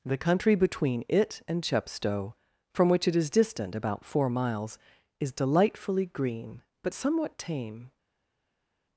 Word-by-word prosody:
The 135 Hz, +1 st, -2 dB
country 185 Hz, -, +4 dB
between 150 Hz, -, +1 dB
it 200 Hz, +6 st, +1 dB
and 170 Hz, +1 st, -2 dB
Chepstow, 100 Hz, -7 st, -2 dB, 0.4 s
from 180 Hz, -2 st, +5 dB
which 180 Hz, 0 st, +3 dB
it 175 Hz, -, +3 dB
is 165 Hz, -3 st, +2 dB
distant 150 Hz, -, +1 dB
about 110 Hz, -2 st, -4 dB
four 140 Hz, -3 st, +1 dB
miles, 115 Hz, -3 st, -3 dB, 0.4 s
is 150 Hz, -3 st, -3 dB
delightfully 190 Hz, -, +2 dB
green, 120 Hz, -7 st, -6 dB, 0.2 s
but 180 Hz, -, -4 dB
somewhat 305 Hz, +3 st, -1 dB
tame. 125 Hz, -5 st, -8 dB
145 Hz, 135 wpm, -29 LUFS, 120-180 Hz, 0.4 s, from